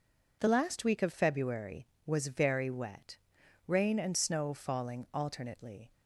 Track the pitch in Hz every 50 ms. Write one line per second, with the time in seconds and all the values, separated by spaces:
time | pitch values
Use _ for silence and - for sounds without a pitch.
0 | _ _ _ _ _ _ _ _ - 220 226 247 302 370 - - - 226 220 -
1 | 196 170 - - 180 160 139 139 131 127 120 110 104 95 90 82 127 _ _ _
2 | _ 151 156 151 139 143 127 - 151 139 135 131 131 131 127 123 123 107 98 -
3 | - - - _ _ _ _ _ - - _ _ _ - 175 190 202 214 220 220
4 | 165 185 175 - - - 175 156 147 147 143 - - - 131 127 123 123 123 123
5 | 120 _ - 147 147 147 - - 127 120 110 - 117 120 104 - 107 - _ _
6 | _